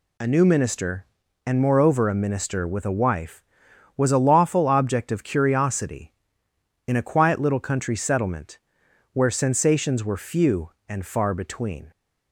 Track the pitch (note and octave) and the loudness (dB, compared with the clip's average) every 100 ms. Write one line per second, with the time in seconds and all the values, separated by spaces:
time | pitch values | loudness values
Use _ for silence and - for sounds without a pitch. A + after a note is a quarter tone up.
0 | _ _ A#2 D3 F#3 D#3 B2 - F2+ F#2+ | _ _ 0 4 4 4 2 -2 -6 -6
1 | _ _ _ _ - B2+ C3+ C3+ D#3 B2+ | _ _ _ _ -2 0 4 4 4 4
2 | G#2+ G2+ G#2 G2 - G2 F2 G2 G2+ F#2+ | 0 0 -2 -4 -4 -4 -4 -4 -4 0
3 | B2+ F#2+ E2 - _ _ _ - _ - | 0 -2 -8 -16 _ _ _ -20 _ -2
4 | C3+ C3+ C3 D#3 F3 F3+ C#3+ C3+ C3 B2 | 0 2 4 4 4 2 2 2 2 -2
5 | - G#2+ - D3 C#3 C3+ C#3 - F2 C#2 | -2 -8 -2 0 2 2 0 -4 -8 -10
6 | D#2+ _ _ _ _ _ _ _ - B2 | -18 _ _ _ _ _ _ _ -4 -4
7 | - D#3 D#3+ E3 C#3+ C#3 - C3 A#2+ A2 | 0 2 2 2 -2 -2 -2 -4 -4 -6
8 | - C3+ G2 E2 C#2+ - _ _ _ _ | -2 -2 -2 -6 -12 -20 _ _ _ _
9 | _ C3 B2+ - C3+ B2 D#3 D3 - B2+ | _ 0 0 0 -2 2 2 2 0 -2
10 | G#2+ G2 - E3 E3 F#2 D#2 _ - G#2 | -4 -6 -6 0 2 2 -4 _ -10 -10
11 | F2+ A#2+ G2+ F#2 F#2 - A2+ D2+ D#2 _ | -6 -2 -2 -2 -8 -8 -8 -8 -14 _
12 | _ _ _ | _ _ _